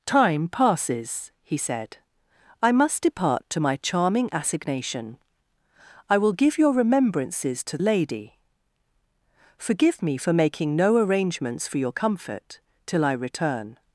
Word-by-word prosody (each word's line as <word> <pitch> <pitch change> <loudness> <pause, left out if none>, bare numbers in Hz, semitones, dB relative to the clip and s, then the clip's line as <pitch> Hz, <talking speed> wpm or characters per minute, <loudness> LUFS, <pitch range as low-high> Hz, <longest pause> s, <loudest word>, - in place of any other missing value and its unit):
"Time 170 - +3
passes," 145 - 0
he 155 - -5
said. 120 -6 -5 0.6
"I 230 +1 +5
must 285 +5 +3
depart 340 - 0
to 165 - -2
my 135 -2 +1
charming 185 - 0
assignation. 135 -7 -4 0.9
I 200 - +5
will 215 +1 +3
give 290 - +2
your 300 -3 +5
remembrances 225 - +1
to 150 - -6
lady. 165 - -1 1.2
Forgive 315 +8 +1
me 150 -7 -2
for 170 +6 -1
making 155 -1 +1
no 200 +7 +4
arrangements 190 - 0
for - - -6
your 130 -3 -2
comfort 215 -4 -5 0.3
till 165 -5 +1
I 140 - +2
return. 125 -3 -4
165 Hz, 130 wpm, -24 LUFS, 135-220 Hz, 1.2 s, I